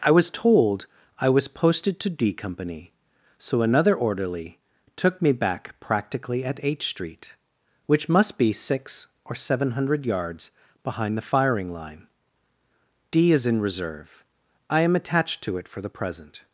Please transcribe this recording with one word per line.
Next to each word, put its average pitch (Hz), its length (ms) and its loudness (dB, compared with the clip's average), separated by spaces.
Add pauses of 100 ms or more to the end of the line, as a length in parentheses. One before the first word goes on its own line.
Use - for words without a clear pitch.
I 156 60 4
was 165 220 6
told 120 560 2 (320)
I 131 100 2
was 131 180 4
posted 170 520 0
to 208 100 -4
'D' 120 260 0
Company, 87 560 -10 (460)
so - 240 -2
another 139 320 4
orderly 92 640 -2 (360)
took 180 260 0
me 151 120 4
back 98 480 -4
practically 123 640 -4
at 131 220 -8
H 147 240 -4
Street, - 480 -12 (500)
which 147 220 2
must 185 300 4
be 110 160 4
six - 540 -6 (180)
or 127 80 -10
seven 131 380 -2
hundred 139 340 -2
yards 87 460 -4 (320)
behind 110 340 -4
the 110 40 -4
firing 127 480 0
line. 80 360 -12 (1040)
'D' 170 220 4
is 127 120 2
in 117 140 2
reserve; 85 640 -6 (460)
I 156 100 0
am 170 160 2
attached 165 480 -4
to 92 140 -4
it 87 100 -10
for - 140 -12
the 98 80 -8
present. 85 540 -10 (100)